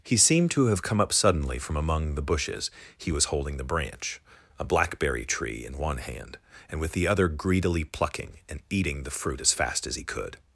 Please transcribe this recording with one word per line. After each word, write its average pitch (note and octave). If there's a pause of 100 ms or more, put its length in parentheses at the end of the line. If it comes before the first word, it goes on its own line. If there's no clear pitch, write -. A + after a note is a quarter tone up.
He B2
seemed E3
to C3+
have G2+
come G#2+
up -
suddenly C#2+
from D2+
among D#2
the D2
bushes; D2 (260)
he -
was C#2+
holding C#2+
the C2
branch C#2 (380)
a -
blackberry D2
tree A1+
in B1+
one D2
hand, - (320)
and D#2
with D#2+
the F2+
other F#2+
greedily F2
plucking - (100)
and D2 (100)
eating E2
the C2+
fruit C2+
as -
fast -
as A#1+
he -
could. - (180)